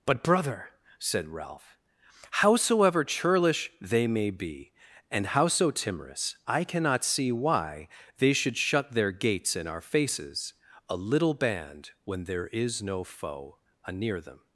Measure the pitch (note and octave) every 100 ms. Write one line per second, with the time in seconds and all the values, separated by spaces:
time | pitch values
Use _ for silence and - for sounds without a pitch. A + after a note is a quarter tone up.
0 | - B2+ D#3+ F#3 D3 G#2+ - _ _ -
1 | - G#2 D#2 D#2+ C#2+ C#2+ - _ _ _
2 | _ - - - G#3 A#3 - A3+ G3 E3+
3 | C#3+ - E3+ F#3 E3+ D3+ - _ F#2+ A#2
4 | A#2 A2+ G#2 F#2 F2 C#2+ C#2 _ - -
5 | _ G#2 G2 C#3 E3+ - E3+ - - F2
6 | C2+ C2+ - - - C3 F3 E3+ D#3 B2+
7 | - - C3 A#2 C#3+ C3+ D#2 D2+ D#2+ -
8 | - - C3 C#3 C3+ A#2 - C#3+ C3+ A#2
9 | G2+ F#2+ A#2 F#2+ - F#2 E2 E2 - D3+
10 | C#3+ - C#2+ C#2+ - _ _ - - F2+
11 | G2 D3 E3 C#3+ B2 F#2+ D2 D2 - _
12 | - F#2+ F2+ F2+ F2 A2+ A#2+ A2+ G2+ F#2+
13 | F2+ - D#2+ C#2+ C#2 - _ _ - F#2
14 | A2+ F#2 D2+ C2+ _